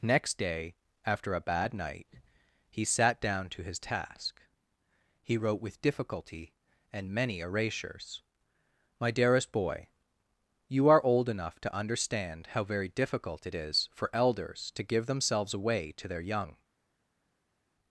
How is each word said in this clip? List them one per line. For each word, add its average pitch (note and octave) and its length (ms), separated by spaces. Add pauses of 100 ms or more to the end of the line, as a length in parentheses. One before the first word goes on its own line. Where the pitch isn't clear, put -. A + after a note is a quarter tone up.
Next A#2+ 360
day, E2 340 (320)
after G#2 300
a E2+ 60
bad F2 340
night, D#2+ 320 (640)
he A2 140
sat A#2+ 360
down F#2+ 280
to - 120
his F2 160
task. - 640 (800)
He A#2 160
wrote G#2+ 240
with G#2+ 220
difficulty E2+ 720 (400)
and G2 200
many A2 280
erasures. - 800 (800)
"MY A#2+ 100
DEAREST B2 400
BOY, - 380 (800)
"You C3+ 200
are D3+ 140
old B2 280
enough F2+ 320
to - 140
understand G2+ 760
how A2+ 100
very G2 260
difficult A2 580
it F2+ 80
is D2+ 360
for - 220
elders A#2 600
to - 100
give A2+ 240
themselves B2 480
away G2 380
to - 160
their F2 120
young. F#2+ 380 (1300)